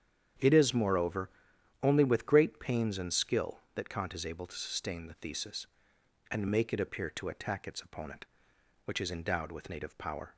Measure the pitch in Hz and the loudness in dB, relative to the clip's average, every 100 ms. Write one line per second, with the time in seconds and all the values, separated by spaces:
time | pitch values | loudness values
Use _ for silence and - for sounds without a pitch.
0 | _ _ _ - 131 156 139 123 101 92 | _ _ _ 2 6 8 6 4 4 4
1 | 85 92 95 _ _ _ _ _ 135 143 | 2 -2 -6 _ _ _ _ _ 2 4
2 | 135 117 - 147 160 - - 120 113 95 | 4 2 6 6 6 -2 -2 0 0 -2
3 | 90 - - 117 85 - _ - - - | -2 -2 0 0 0 -8 _ -8 -6 -4
4 | 92 85 82 82 87 - - - 104 85 | -4 -6 -8 -8 -10 -10 -8 -6 -6 -8
5 | 82 82 82 - 104 - - _ _ _ | -10 -10 -8 -8 -8 -10 -14 _ _ _
6 | _ _ _ 110 101 107 113 117 95 - | _ _ _ -4 0 0 0 -2 -2 -4
7 | 85 - 90 - - 98 - - - - | -6 -6 -8 -6 -6 -6 -6 -12 -12 -12
8 | 76 69 - _ _ _ _ _ - - | -10 -12 -18 _ _ _ _ _ -8 -6
9 | 90 85 82 87 80 80 - 80 78 - | -4 -4 -2 -4 -4 -10 -10 -10 -10 -8
10 | 80 76 78 | -8 -8 -10